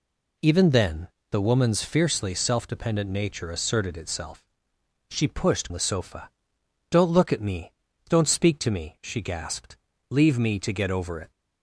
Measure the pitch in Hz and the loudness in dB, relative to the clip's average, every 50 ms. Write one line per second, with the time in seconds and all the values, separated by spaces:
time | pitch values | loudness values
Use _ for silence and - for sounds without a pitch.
0 | _ _ _ _ _ _ _ _ - 156 156 185 190 170 127 120 104 85 80 80 | _ _ _ _ _ _ _ _ 2 4 6 6 6 6 6 4 4 2 -2 -6
1 | 87 - _ _ _ _ - 104 98 110 123 131 127 113 104 - - - - 147 | -10 -14 _ _ _ _ -2 0 2 2 2 4 2 2 0 -2 -4 -2 0 0
2 | 170 160 - - - 95 90 - - - 123 120 - - 113 - - 120 110 104 | 0 0 -2 -4 -4 -6 -4 -4 -2 -2 -2 -2 -2 -6 -10 -6 -6 -4 -4 -4
3 | 101 95 95 101 104 98 - - 90 82 85 - - - - 113 98 90 80 85 | -4 -4 -4 -4 -4 -4 -6 -8 -10 -8 -8 -6 -4 0 0 0 -2 -2 -6 -8
4 | 78 - - - 90 78 78 - _ _ _ _ _ _ _ _ _ _ _ _ | -10 -8 -8 -8 -8 -12 -14 -18 _ _ _ _ _ _ _ _ _ _ _ _
5 | _ _ - - 151 - _ - - 185 123 - - - 87 85 - - 107 92 | _ _ -4 -2 -2 -2 _ 0 0 0 0 0 -4 -8 -6 -6 -4 -2 -2 -4
6 | - - - - - - _ _ _ _ _ _ _ _ _ _ _ _ - 170 | -4 -8 -14 -16 -16 -18 _ _ _ _ _ _ _ _ _ _ _ _ 4 4
7 | 185 165 170 180 165 - 135 107 104 104 92 82 85 - _ _ _ _ _ _ | 4 6 4 2 4 2 -2 -4 -2 -6 -6 -6 -10 -14 _ _ _ _ _ _
8 | _ _ 170 165 160 - - - - 170 147 - - 123 104 87 78 82 _ _ | _ _ 2 2 4 2 0 2 2 2 2 2 -2 -2 -2 -2 -4 -8 _ _
9 | - - - 117 90 - 90 82 78 - - - - _ - _ _ _ _ _ | -16 -8 -8 -6 -6 -4 -6 -6 -6 -8 -10 -10 -12 _ -20 _ _ _ _ _
10 | _ _ 127 139 156 160 135 120 117 110 104 98 - - 101 101 101 92 92 92 | _ _ 2 4 4 4 4 2 0 0 0 -2 -4 -4 -2 -2 -2 -2 -2 -2
11 | 85 85 85 78 80 - _ _ _ _ _ _ | -4 -4 -8 -10 -10 -14 _ _ _ _ _ _